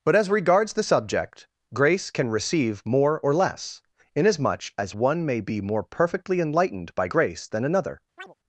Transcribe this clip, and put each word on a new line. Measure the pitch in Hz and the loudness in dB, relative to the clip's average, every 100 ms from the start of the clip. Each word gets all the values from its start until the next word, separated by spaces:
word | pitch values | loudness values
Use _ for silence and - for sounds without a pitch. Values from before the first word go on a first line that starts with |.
But | - | 4
as | 185 190 | 2 4
regards | 208 170 185 220 | 2 4 4 2
the | - | -4
subject, | 208 143 107 95 82 - - _ _ | 2 2 2 -2 -2 -12 -20 _ _
grace | 127 143 185 - | 2 2 2 -2
can | - 123 | -2 0
receive | 110 - 170 117 101 | 0 0 0 0 -2
more | 110 131 143 156 | 0 2 2 2
or | 143 | 0
less, | 151 180 - - - _ _ _ | 2 0 -4 -14 -16 _ _ _
inasmuch | 143 196 170 120 92 - - | 2 2 2 -2 -2 -8 -6
as | 101 | -6
one | 104 127 165 | 0 0 0
may | 160 120 | -2 -2
be | 98 107 | -2 -4
more | 98 107 | -2 -4
perfectly | - - 170 190 - 180 | -4 -2 0 0 -4 -2
enlightened | 156 156 185 95 85 | 0 0 0 -4 -8
by | - 92 | -4 -2
grace | - 123 82 - | 0 0 -4 -8
than | 110 | -4
another. | 135 190 139 69 _ - 359 156 | 0 -2 -2 -12 _ -20 -20 -20